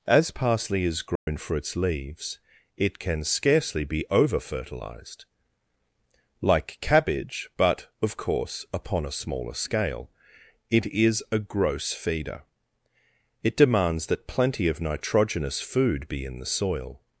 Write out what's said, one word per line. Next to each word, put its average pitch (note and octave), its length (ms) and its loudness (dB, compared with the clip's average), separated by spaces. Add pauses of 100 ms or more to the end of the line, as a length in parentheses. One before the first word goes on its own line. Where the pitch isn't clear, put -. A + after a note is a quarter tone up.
As D#3 240 6
parsley A2 520 0
is E2+ 200 0
grown D#2 340 -4
for - 180 -4
its - 200 -4
leaves, D#2 640 -4 (360)
it G2 220 0
can D#2+ 260 -2
scarcely C#3 640 0
be D#2 240 -2
over A2 300 4
fertilized. B1 880 -10 (1160)
Like - 400 0
cabbage, - 760 0
but, F2+ 320 2 (140)
of G#2+ 160 -2
course, - 560 -4
upon F2+ 320 -2
a C#2 60 -8
smaller B1 420 -4
scale, C#2+ 560 -4 (640)
it A2+ 160 4
is A2 440 2
a A2 60 0
gross F#2+ 560 0
feeder. D#2 500 -4 (1000)
It A#2 140 0
demands F#2+ 500 6
that - 200 -2
plenty B2+ 400 0
of D#2 140 0
nitrogenous D#2+ 800 0
food G#2+ 460 0
be C#2 180 -4
in B1+ 140 -8
the B1 80 -8
soil. C2 540 -2 (180)